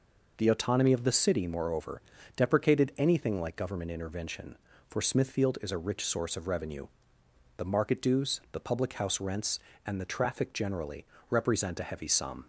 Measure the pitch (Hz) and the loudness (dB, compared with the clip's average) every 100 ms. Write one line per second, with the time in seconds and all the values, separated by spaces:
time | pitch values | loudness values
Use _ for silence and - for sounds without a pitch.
0 | _ _ _ - 110 110 - 127 131 127 | _ _ _ 2 4 4 2 4 6 4
1 | 123 - - 143 87 85 82 80 - 69 | 4 2 2 2 0 -2 -2 -2 -4 -12
2 | - - - - 123 151 156 147 135 - | -14 -20 -16 0 4 4 6 4 4 2
3 | 151 165 117 98 80 - 92 95 85 82 | 2 2 0 -2 -4 -4 -6 -4 -4 -6
4 | 82 85 82 - 90 - _ - _ 104 | -6 -6 -8 -10 -12 -16 _ -20 _ -4
5 | - 131 131 - 131 - 90 90 87 - | 2 2 2 2 0 0 -6 -4 -4 -4
6 | - 87 85 - 85 87 78 71 65 _ | -4 -4 -4 -4 -2 -2 -4 -8 -10 _
7 | _ _ _ _ _ - 90 101 104 127 | _ _ _ _ _ -8 0 0 2 0
8 | 127 131 139 - - - - 135 131 - | 2 2 0 -6 -8 -10 -4 -2 -2 -2
9 | 98 - 98 98 - - - - - 101 | -4 -2 -2 -4 -4 -6 -10 -12 -6 -4
10 | 92 - 123 - - - 101 95 73 73 | -4 -2 -2 0 -6 -2 -2 -2 -6 -8
11 | - - _ 117 - 110 95 85 - - | -14 -20 _ 0 2 2 0 -4 -8 -8
12 | 78 - 69 65 | -2 -2 -2 -8